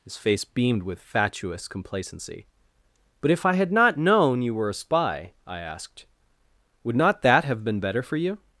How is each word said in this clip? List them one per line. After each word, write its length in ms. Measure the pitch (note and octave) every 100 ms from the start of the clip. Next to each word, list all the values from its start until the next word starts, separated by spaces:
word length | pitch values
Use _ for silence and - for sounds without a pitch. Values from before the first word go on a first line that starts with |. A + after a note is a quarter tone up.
His 140 | - -
face 280 | A2 G#2
beamed 380 | - - B2 A2+
with 180 | F2+ F2
fatuous 640 | - A#2 G#2 - F#2+ E2+ -
complacency. 800 | G2 - G2 F#2 E2+ - E2 - _ _ _ _ _ _ _
"But 100 | D3
if 140 | E3+
I 80 | F#3
had 180 | F3+ F#3+
not 260 | G#3+ A#3 D3+
known 440 | E3+ G#3+ D3 B2
you 120 | A#2+
were 160 | A2 G#2
a 40 |
spy," 600 | G2 - D#3+ D3 D2 E2+ _
I 140 | - F2
asked, 460 | E2 D#2+ - - - _ _ _ _ _ _ _
"would 120 | A#2
not 260 | A#2 F3 -
that 220 | B2+ C3
have 180 | C#3 A2+
been 160 | G#2+ G#2+
better 220 | F#2+ A2
for 160 | B2+ D#3
you?" 220 | F3 G#3 _ _